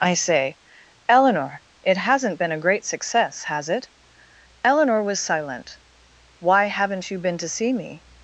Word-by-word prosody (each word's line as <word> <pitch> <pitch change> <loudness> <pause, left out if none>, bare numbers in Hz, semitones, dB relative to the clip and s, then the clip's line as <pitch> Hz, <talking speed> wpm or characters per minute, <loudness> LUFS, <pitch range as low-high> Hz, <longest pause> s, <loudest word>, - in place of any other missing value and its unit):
I 180 -1 +3
say, 155 -6 +1 0.5
Eleanor, 255 +2 +4 0.2
it 190 - +3
hasn't 235 - +1
been 170 -2 -1
a - - -4
great 185 +6 +1
success, 235 -2 -1
has 150 0 -5
it?" 245 +9 -4 0.7
Eleanor 250 -5 +4
was 200 -1 -2
silent. 145 -6 -4 0.6
"Why 195 +4 +4
haven't 200 -1 -3
you 190 - -6
been 180 -1 -3
to 170 -1 -6
see 230 +9 -1
me?" 240 - -9
195 Hz, 155 wpm, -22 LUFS, 170-230 Hz, 0.7 s, Eleanor